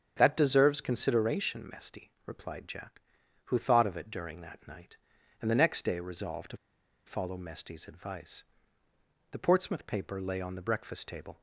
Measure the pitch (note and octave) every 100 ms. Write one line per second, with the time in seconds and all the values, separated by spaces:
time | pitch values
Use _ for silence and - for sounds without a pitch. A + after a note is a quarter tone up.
0 | _ - C#3 - C#3+ C3+ C#3+ D3 - A#2+
1 | - A#2+ A2 E3+ - A#2+ - - - -
2 | - _ - D2 - D#2 - - - -
3 | _ _ _ _ - A#2+ - A#2+ A2 E2+
4 | D#2+ F#2+ E2+ E2 E2 - - F2+ F2 -
5 | _ _ _ _ A2+ A2+ E3 - - F2
6 | F2+ F2 F#2+ D#2+ - - _ _ _ _
7 | _ - F#2 F#2 F2 D#2+ - E2 - E2
8 | G2+ F#2 - - - _ _ _ _ _
9 | _ _ _ A#2+ - F3+ - F3+ - G#2
10 | - G2 F#2+ F#2 F2+ F#2 F#2 A2 - F#2+
11 | - E2 E2 -